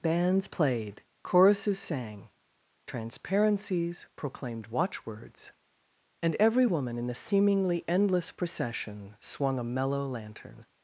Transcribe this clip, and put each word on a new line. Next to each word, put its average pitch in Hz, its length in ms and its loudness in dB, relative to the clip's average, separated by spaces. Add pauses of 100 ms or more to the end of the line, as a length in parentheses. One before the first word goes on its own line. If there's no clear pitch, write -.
Bands 180 460 2
played, 117 560 -2 (220)
choruses 196 540 6
sang, 113 520 -6 (580)
transparencies 175 1160 -2 (100)
proclaimed 117 520 -6
watchwords, 117 840 -4 (720)
and 165 160 0
every 226 260 6
woman 135 360 0
in 120 80 -2
the 123 80 -2
seemingly 196 720 2
endless 185 420 2
procession 107 920 -6
swung 135 360 -2
a 123 60 -2
mellow 135 420 -2
lantern. 110 600 -10 (180)